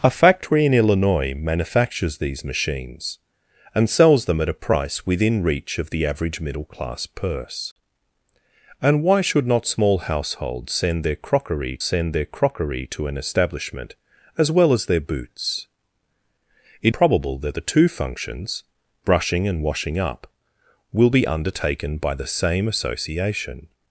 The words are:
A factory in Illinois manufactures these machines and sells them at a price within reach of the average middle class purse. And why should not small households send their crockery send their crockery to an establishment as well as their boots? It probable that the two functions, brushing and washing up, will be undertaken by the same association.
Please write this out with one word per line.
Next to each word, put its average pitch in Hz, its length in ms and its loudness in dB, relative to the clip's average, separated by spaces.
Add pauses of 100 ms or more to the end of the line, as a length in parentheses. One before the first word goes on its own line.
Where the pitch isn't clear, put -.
A 135 60 6
factory 156 560 4
in 139 80 6
Illinois 98 640 4
manufactures 82 800 -2
these 69 260 -4
machines 64 760 -8 (560)
and 110 120 4
sells 160 380 6
them 80 160 0
at 78 80 0
a 80 40 -4
price - 520 -2
within 101 380 2
reach 76 340 -2
of 80 140 -6
the 78 160 0
average 80 340 -4
middle 73 240 -6
class - 400 -10
purse. - 680 -8 (1080)
And 147 220 2
why 190 180 4
should 147 240 0
not 120 220 2
small 101 320 2
households 69 760 -6
send 85 300 -2
their 76 120 0
crockery 71 680 -2
send 82 300 -2
their 78 120 0
crockery 71 680 -2
to 73 160 -6
an 71 100 -6
establishment - 760 -4 (420)
as 151 140 2
well 170 200 6
as 117 140 0
their 85 140 2
boots? - 680 -8 (1120)
It 117 140 4
probable 82 520 2
that 73 160 -6
the - 140 -6
two 170 200 6
functions, 65 760 -8 (400)
brushing 90 440 2
and 82 160 -2
washing 76 340 -4
up, 78 320 -6 (640)
will 120 160 6
be 131 160 2
undertaken 78 720 -4
by 73 160 -4
the 69 140 -8
same 95 400 -2
association. 78 1000 -6 (240)